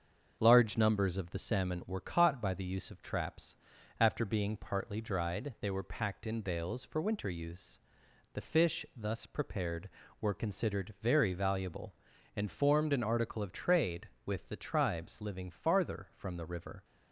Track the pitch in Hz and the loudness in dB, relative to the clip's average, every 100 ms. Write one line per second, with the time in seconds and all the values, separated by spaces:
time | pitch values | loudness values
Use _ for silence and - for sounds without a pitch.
0 | _ _ _ _ 113 123 113 - 110 104 | _ _ _ _ 8 8 8 4 4 4
1 | 95 87 85 95 - 101 92 87 82 92 | 2 0 -4 -4 0 0 2 -2 -4 -6
2 | - - 170 135 104 92 92 92 - 90 | -2 4 4 4 -2 -2 -2 -4 -6 -12
3 | - 95 80 - - - - - - - | -4 -2 -2 -6 -8 -10 -20 -20 -20 2
4 | 113 - 104 107 101 107 - 98 - 104 | 2 2 -2 0 0 -4 -4 -4 -2 -6
5 | 110 92 85 92 135 - 101 95 95 - | -2 -2 0 -2 -6 -4 -2 -2 -4 -4
6 | 104 - 110 113 95 85 85 123 - 156 | -4 -4 -6 -4 -2 -2 -2 -4 -4 -4
7 | 185 220 101 85 82 87 - - _ _ | -2 -2 -4 -4 -6 -8 -14 -18 _ _
8 | _ _ _ - - 165 170 - - - | _ _ _ -10 0 2 4 0 -10 -6
9 | 107 113 - - 139 104 87 85 95 - | -4 -4 -4 -6 -4 -2 -2 -2 -8 -16
10 | - - 107 98 107 - 113 98 95 - | -20 -2 -2 0 -2 0 0 0 -4 -2
11 | 113 147 104 90 98 98 92 85 101 _ | 2 4 2 2 0 2 -2 -6 -10 _
12 | _ - - - 104 - 143 147 156 139 | _ -20 -10 -4 -4 2 2 4 2 0
13 | 110 117 117 110 98 - - 175 104 85 | 2 0 0 -2 -4 -4 2 2 2 -4
14 | - - - 98 - 104 - 156 127 85 | -10 -10 -4 -4 -4 -10 -2 0 2 0
15 | 92 - 107 92 92 - 160 190 143 85 | -6 -6 -6 -4 -8 -4 2 2 0 -6
16 | - - 95 87 82 87 - - _ _ | -10 -8 -4 -4 -4 -6 -6 -14 _ _
17 | _ | _